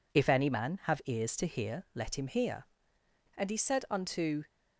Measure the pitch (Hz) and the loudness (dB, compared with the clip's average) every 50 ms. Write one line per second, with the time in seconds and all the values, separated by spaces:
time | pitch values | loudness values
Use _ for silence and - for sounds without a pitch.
0 | _ _ _ 143 135 - 139 131 139 147 127 107 113 135 180 - - - 156 - | _ _ _ 4 6 8 6 6 4 2 2 0 0 -2 -4 -4 0 -2 -2 0
1 | - - 123 113 110 113 - - 185 175 - 131 104 104 113 170 - _ _ 113 | 0 -4 -2 -2 -2 -2 -2 -2 -4 -2 -2 -4 -4 -4 -4 -8 -10 _ _ -6
2 | 120 - - - 135 131 - 240 247 185 107 - - _ _ _ _ _ _ _ | -6 -4 -4 -4 -6 -4 -2 -2 -2 -2 -4 -8 -12 _ _ _ _ _ _ _
3 | _ _ _ _ _ _ _ - 202 190 220 214 - - 269 262 254 - 214 190 | _ _ _ _ _ _ _ -6 -4 -4 -2 -4 0 0 0 0 0 -2 -4 -2
4 | 185 - - - 165 160 151 151 151 _ _ _ _ _ _ | -2 -4 -2 0 0 0 0 -2 -4 _ _ _ _ _ _